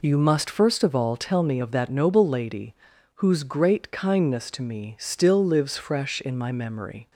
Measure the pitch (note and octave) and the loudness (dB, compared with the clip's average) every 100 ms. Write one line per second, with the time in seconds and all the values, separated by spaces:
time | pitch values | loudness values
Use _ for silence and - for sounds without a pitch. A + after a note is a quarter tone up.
0 | D3+ C#3+ D3+ D3+ - - A3 - F#3+ C3 | 2 2 4 2 -2 2 2 4 2 2
1 | A#2 A#2+ - F#3 D#3+ B2+ A#2+ B2+ B2 C3+ | 0 -2 -2 0 2 -2 -2 -2 -2 0
2 | E3 G#3 F#3 B2+ A2+ G#2+ A2 _ _ _ | 4 4 4 0 -4 -8 -12 _ _ _
3 | _ - F#3+ F3 C3+ C#3+ F3 G#3+ - - | _ -2 2 2 -2 2 2 2 -2 -6
4 | F#3+ G3 D#3 A#2+ - - A#2+ A2 G#2 G#2+ | 0 2 2 0 -6 -8 -8 -8 -10 -12
5 | - - F3 G3 F#3+ D#3 C#3 - - C#3+ | -10 2 4 4 4 2 0 -6 -4 -4
6 | C3+ - C#3 B2+ B2 B2 A#2 A2 G2 G#2 | -4 -6 -6 -4 -4 -4 -6 -8 -10 -12
7 | A2+ | -18